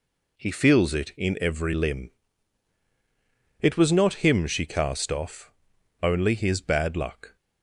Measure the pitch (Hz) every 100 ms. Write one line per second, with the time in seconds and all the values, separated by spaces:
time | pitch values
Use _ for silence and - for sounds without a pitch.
0 | _ _ _ _ 107 - 135 143 82 76
1 | 73 - 92 95 87 78 82 82 80 67
2 | 64 _ _ _ _ _ _ _ _ _
3 | _ _ _ _ _ _ 151 - 160 175
4 | 196 - 165 113 78 - 80 - 73 69
5 | - 71 80 - - _ _ _ _ _
6 | 87 87 95 113 101 90 - 76 82 85
7 | 64 - - _ _ _